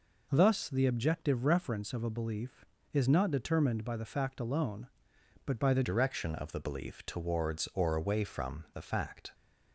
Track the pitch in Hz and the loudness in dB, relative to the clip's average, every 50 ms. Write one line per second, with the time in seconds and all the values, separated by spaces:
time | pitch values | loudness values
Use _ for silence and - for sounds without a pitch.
0 | _ _ _ _ _ _ 139 135 180 220 208 - - - 135 131 131 127 123 117 | _ _ _ _ _ _ 4 6 6 6 6 2 -4 -4 0 2 2 2 2 2
1 | 113 151 165 - _ 147 135 117 123 143 160 180 - - 117 104 104 - - 117 | 2 0 0 2 _ 0 2 2 4 2 2 2 2 -2 -4 -4 -4 -4 -4 -4
2 | 113 117 110 117 113 113 110 104 117 127 _ - - _ _ _ _ _ - 143 | -2 -2 -2 -2 -4 -2 -2 -4 -6 -8 _ -18 -20 _ _ _ _ _ 0 2
3 | 123 123 143 175 208 190 143 131 - - 165 160 151 127 113 110 110 120 120 110 | 4 6 4 4 4 2 0 -2 0 0 2 4 4 2 2 0 -2 -4 -4 -4
4 | 113 - - 143 135 131 _ - 123 117 131 165 156 110 104 104 123 - _ _ | -6 -4 -2 -2 -2 -2 _ -6 -4 -2 0 0 -2 -2 -4 -8 -12 -14 _ _
5 | _ _ _ _ _ _ _ - _ - 131 110 139 135 131 131 131 104 92 110 | _ _ _ _ _ _ _ -10 _ -4 -2 0 2 2 4 4 2 2 2 2
6 | 131 135 - - - 82 78 - 78 - - 78 - 73 69 69 - - - - | 0 0 -2 -4 -4 -2 -2 -2 -4 -4 -6 -4 -4 -4 -6 -4 -8 -8 -12 -12
7 | - - - 90 82 85 85 85 80 80 80 78 - - _ 95 90 82 80 80 | -14 -8 -8 -4 -2 0 0 0 0 -2 -2 -4 -8 -6 _ -2 0 0 0 0
8 | 82 101 104 110 104 - - - 67 64 69 76 78 - _ 78 - - - 104 | 0 0 -2 -2 -2 -4 -4 -6 -4 -4 -6 -8 -10 -12 _ -14 -8 -4 -4 -4
9 | 78 - - - _ - _ _ _ _ _ _ _ _ | -4 -6 -10 -18 _ -20 _ _ _ _ _ _ _ _